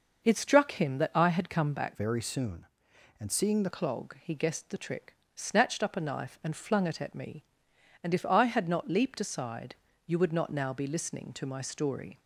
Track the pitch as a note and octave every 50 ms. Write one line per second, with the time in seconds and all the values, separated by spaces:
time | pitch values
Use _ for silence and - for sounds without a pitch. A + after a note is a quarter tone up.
0 | _ _ _ _ _ A3+ G#3+ - - - - D4 C#4+ - - - F3+ C#3 C3 C3+
1 | D#3 - - E3+ E3+ F3 E3 F3 F3+ - - E3+ D#3 D3 C#3+ - - - - -
2 | G2+ A2 A#2+ A#2 - - - C#3 B2+ G#2 F2 D#2+ - _ _ _ _ _ _ -
3 | - - _ _ G#3+ G3+ - - G3 G#3 G#3+ G#3+ G3 F3 - - F#3 C#3+ A#2 -
4 | - - - - - - D#3+ C3+ - D#3+ D3 - - _ - - - - C#3 -
5 | _ - _ _ _ _ _ - - - - G3+ B3+ - - - A3 G3+ - G3
6 | D#3+ D3 C3 C3 C3 C3 - _ - D#3+ D3+ - - - G#3+ G#3 F#3 E3 D3 -
7 | C#3+ - - C#3 B2+ A#2 - D#3 _ _ _ _ _ _ _ _ _ _ - _
8 | - F3 E3+ E3+ - - F#3+ G3 B3 A#3+ A#3 A#3+ F#3 E3 F3 E3 - - E3 G3+
9 | C4 - - - G#3 - - - C3 A#2 A2+ A#2+ B2 B2+ - _ _ _ _ _
10 | _ - E3 E3 F#3 E3+ D#3+ E3+ D#3 - - C#3+ C3+ C3 B2+ B2+ C#3 C#3 D3+ E3+
11 | - - - - - - C3 - C#3+ C3+ C3 C3+ C3 - - - D3+ C#3 B2+ -
12 | F#2 - - _ _